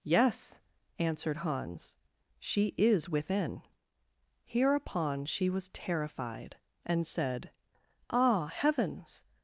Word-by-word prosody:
"Yes," 235 +9 +3 0.4
answered 160 -3 -1
Hans, 135 - -4 0.4
"she 205 -1 +1
is 205 -6 +5
within." 175 +5 -1 0.8
Hereupon 185 - +1
she 185 +5 +1
was 185 0 -2
terrified, 150 -11 -4 0.3
and 170 -1 +1
said, 130 -5 -3 0.6
"Ah, 240 -10 +4
heavens! 295 - -1
170 Hz, 90 wpm, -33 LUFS, 150-210 Hz, 0.8 s, is